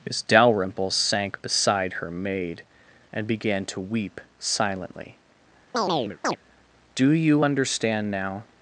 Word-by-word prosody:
Miss - - -3
Dalrymple 95 -5 +4
sank 100 +2 +1
beside - - +1
her 80 - -8
maid 90 -1 -6 0.5
and 110 -1 -5
began 105 -4 -2
to - - -7
weep 100 0 -6 0.2
silently. 95 -5 -3 1.8
"Do 135 +3 +4
you 155 -2 +4
understand 115 -7 0
now?" 95 +2 -5
100 Hz, 105 wpm, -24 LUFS, 95-115 Hz, 1.8 s, Dalrymple